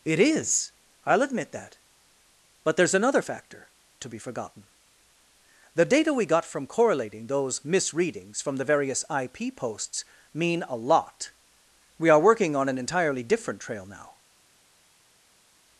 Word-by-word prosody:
"It 160 +2 0
is, 310 +8 +3 0.3
I'll - - +4
admit 275 -4 -2
that. - - -14 0.9
But 160 - +1
there's 180 +1 +4
another 250 +8 +4
factor, - - -12 0.3
to - - -11
be - - -13
forgotten. - - -12 1.1
The 170 +1 +5
data 310 +5 +4
we 230 -7 0
got 165 0 +2
from 155 -4 -8
correlating 115 - 0
those 135 -2 -2
'misreadings' 155 - -2
from 145 -2 -5
the 135 - -3
various 145 -3 +1
I 135 -4 -3
P 240 - -8
posts 280 - -6 0.3
mean 170 +3 -1
a 130 - -9
lot. 125 +8 0 0.7
We 165 0 +4
are 150 -1 +9
working 200 -7 +4
on 135 0 0
an 130 -1 -2
entirely 145 -1 -1
different 225 - -2
trail - - -10
now. - - -20
160 Hz, 145 wpm, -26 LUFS, 135-205 Hz, 1.1 s, are